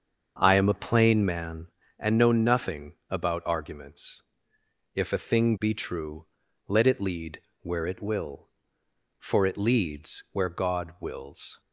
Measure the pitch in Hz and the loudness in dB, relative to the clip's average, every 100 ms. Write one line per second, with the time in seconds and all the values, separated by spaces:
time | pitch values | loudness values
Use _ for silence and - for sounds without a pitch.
0 | _ _ _ - 95 95 98 101 - 117 | _ _ _ 2 6 6 4 0 2 4
1 | 113 110 98 85 82 82 82 _ _ _ | 6 4 2 -2 -6 -10 -12 _ _ _
2 | 110 113 120 117 113 123 - 76 73 _ | 0 4 4 4 2 0 -2 -8 -12 _
3 | _ 92 87 85 87 82 78 73 71 - | _ -4 -2 -2 -2 -4 -4 -12 -12 -10
4 | - - _ _ _ _ _ _ _ - | -10 -12 _ _ _ _ _ _ _ -6
5 | 92 98 - 117 117 110 107 107 - 87 | -2 -4 0 2 2 2 0 -2 -6 -6
6 | 78 78 - _ _ _ - 104 123 127 | -6 -10 -16 _ _ _ 0 2 2 2
7 | 98 85 80 78 _ _ 85 85 82 92 | -4 -4 -8 -12 _ _ -6 -4 -4 -6
8 | 104 104 78 69 _ _ _ _ _ _ | -4 -4 -4 -12 _ _ _ _ _ _
9 | _ _ - 110 95 101 104 123 82 73 | _ _ 0 2 2 2 2 2 0 -6
10 | - - - 98 92 85 92 90 82 82 | -8 -8 -6 -2 -2 -2 -2 -2 -6 -8
11 | 80 67 69 - - - _ | -8 -8 -12 -12 -12 -14 _